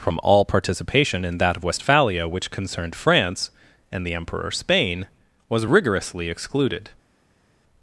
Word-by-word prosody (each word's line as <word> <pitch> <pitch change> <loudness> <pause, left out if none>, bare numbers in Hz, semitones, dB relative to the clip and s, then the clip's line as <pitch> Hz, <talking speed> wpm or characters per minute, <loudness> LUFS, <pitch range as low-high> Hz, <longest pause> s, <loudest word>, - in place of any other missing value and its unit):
From 90 -7 -2
all 100 0 +6
participation 130 -9 0
in 85 -1 -5
that 90 -1 +2
of - - -12
Westphalia 90 - +3
which 90 +3 -5
concerned 90 -3 -7
France - - +2 0.4
and 95 -2 -6
the 85 - -3
Emperor 85 0 -7
Spain 90 +1 +1 0.4
was 115 -1 0
rigorously 85 -5 +1
excluded. 130 +9 -3
90 Hz, 130 wpm, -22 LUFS, 85-100 Hz, 0.4 s, all